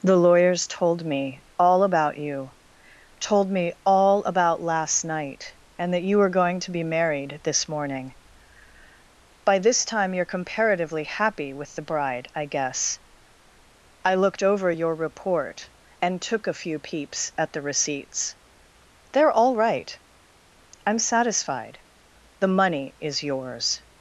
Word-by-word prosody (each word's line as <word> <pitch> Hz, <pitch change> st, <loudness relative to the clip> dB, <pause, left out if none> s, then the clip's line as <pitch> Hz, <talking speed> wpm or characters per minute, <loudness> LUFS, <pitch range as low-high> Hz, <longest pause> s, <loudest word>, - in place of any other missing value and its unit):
"The 190 Hz, 0 st, +6 dB
lawyers 175 Hz, 0 st, +6 dB
told 170 Hz, -1 st, -1 dB
me 135 Hz, -2 st, -4 dB, 0.2 s
all 180 Hz, +2 st, +6 dB
about 160 Hz, -7 st, +2 dB
you. 140 Hz, -2 st, -8 dB, 0.7 s
Told 200 Hz, -2 st, +2 dB
me 180 Hz, -3 st, 0 dB
all 195 Hz, +1 st, +5 dB
about 170 Hz, -3 st, +2 dB
last 160 Hz, -1 st, +1 dB
night, 155 Hz, -4 st, -7 dB, 0.2 s
and 175 Hz, +1 st, -3 dB
that 175 Hz, -, +1 dB
you 195 Hz, +3 st, +1 dB
were 200 Hz, -3 st, +4 dB
going 180 Hz, -1 st, +2 dB
to 185 Hz, -, -6 dB
be 170 Hz, -2 st, -4 dB
married 155 Hz, -3 st, -2 dB
this 155 Hz, -, +1 dB
morning. 135 Hz, -4 st, -6 dB, 1.3 s
By 195 Hz, -1 st, +5 dB
this 235 Hz, +5 st, +4 dB
time 195 Hz, -4 st, -1 dB
you're 180 Hz, -1 st, 0 dB
comparatively 180 Hz, -4 st, -1 dB
happy 150 Hz, -5 st, -2 dB
with 145 Hz, +1 st, -13 dB
the 165 Hz, -, -8 dB
bride, 140 Hz, -5 st, -3 dB
I 150 Hz, -2 st, -5 dB
guess. 135 Hz, -3 st, -1 dB, 1.0 s
I 185 Hz, 0 st, +3 dB
looked 195 Hz, +1 st, +1 dB
over 195 Hz, -2 st, +2 dB
your 165 Hz, -1 st, -1 dB
report 165 Hz, +3 st, -4 dB, 0.3 s
and 180 Hz, 0 st, -1 dB
took 225 Hz, +1 st, -3 dB
a 140 Hz, -4 st, -4 dB
few 155 Hz, -1 st, -6 dB
peeps 145 Hz, -1 st, -6 dB
at 160 Hz, -1 st, -2 dB
the 155 Hz, -, -6 dB
receipts. 145 Hz, 0 st, -1 dB, 0.8 s
They're 295 Hz, +2 st, +6 dB
all 240 Hz, +3 st, +4 dB
right. 225 Hz, +1 st, 0 dB, 0.9 s
I'm 210 Hz, +3 st, +1 dB
satisfied. 230 Hz, -2 st, 0 dB, 0.6 s
The 190 Hz, -1 st, +2 dB
money 175 Hz, -8 st, +1 dB
is 150 Hz, -1 st, -3 dB
yours. 130 Hz, -5 st, -2 dB
170 Hz, 140 wpm, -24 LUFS, 150-195 Hz, 1.3 s, The